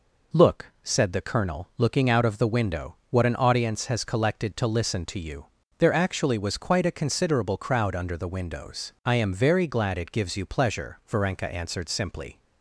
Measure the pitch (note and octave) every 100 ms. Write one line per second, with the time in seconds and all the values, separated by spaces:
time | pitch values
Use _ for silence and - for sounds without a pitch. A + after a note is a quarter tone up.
0 | _ _ _ D#3+ C#3 - - _ - -
1 | G#2 F#2 - A#2+ F#2 E2 - - A#2 C#3+
2 | B2+ A#2 A#2 G2+ A#2 A#2+ A2 D#2 C2 -
3 | _ B2 A#2+ A#2+ B2 B2 A#2 G#2+ - A#2
4 | - A#2 A2 - G#2+ - A#2+ A2+ A2 F#2+
5 | E2+ G2+ D#2 C#2+ - _ _ _ E3 D3+
6 | F#3 - D3 A2 G2+ - - F3+ F3 -
7 | D3 - F3+ C#3 F#2+ F#2+ - B2+ G2+ F2+
8 | F2+ E2+ F2+ F#2 F2+ - - - - _
9 | - A#2+ G#2 F#2 C3 F#3 E3+ A#2+ G2+ F2+
10 | E2+ A#2 F#2 - F2+ - B2 - B1+ -
11 | _ A2 G2 F#2 - F2 E2+ G2 E2+ -
12 | F#2 - C2 - _ _